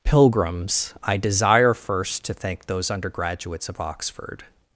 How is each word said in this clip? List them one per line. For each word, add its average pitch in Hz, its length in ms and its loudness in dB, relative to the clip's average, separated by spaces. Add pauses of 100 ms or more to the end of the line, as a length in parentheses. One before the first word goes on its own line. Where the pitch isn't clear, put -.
Pilgrims, 98 880 2 (100)
I 101 140 -2
desire 110 560 4
first - 520 -6
to - 80 -6
thank 92 320 -8
those 92 260 -4
undergraduates 87 760 -6
of - 100 -12
Oxford. - 640 -10 (320)